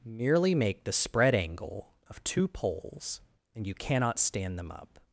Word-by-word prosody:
Merely 145 +11 +2
make 105 - 0
the - - -5
spread 125 +2 +4
angle 85 -5 -5 0.2
of - - -18
two 185 +1 +1
poles, - - -6 0.3
and 105 -3 -8
you 95 - -6
cannot 125 -3 0
stand 95 -3 0
them 85 -2 -10
up. 80 - -17
115 Hz, 165 wpm, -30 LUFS, 95-135 Hz, 0.3 s, spread